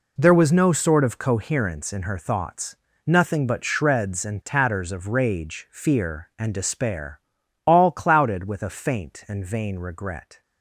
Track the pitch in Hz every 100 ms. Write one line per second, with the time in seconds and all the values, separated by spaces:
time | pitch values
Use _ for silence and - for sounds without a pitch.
0 | _ - 160 175 160 175 185 160 - 156
1 | 131 - - 117 - 147 101 76 - 101
2 | 90 95 - 107 85 - - - _ _
3 | - 175 170 160 127 120 - - 151 127
4 | 101 92 107 104 - 143 127 98 87 95
5 | 95 123 127 90 80 - - - - 135
6 | 87 78 - _ 113 95 - - 120 85
7 | 71 - _ _ _ _ - 170 180 -
8 | 175 156 135 92 95 101 98 - - 120
9 | 73 - - 104 92 113 104 92 87 85
10 | 98 78 _ - _ _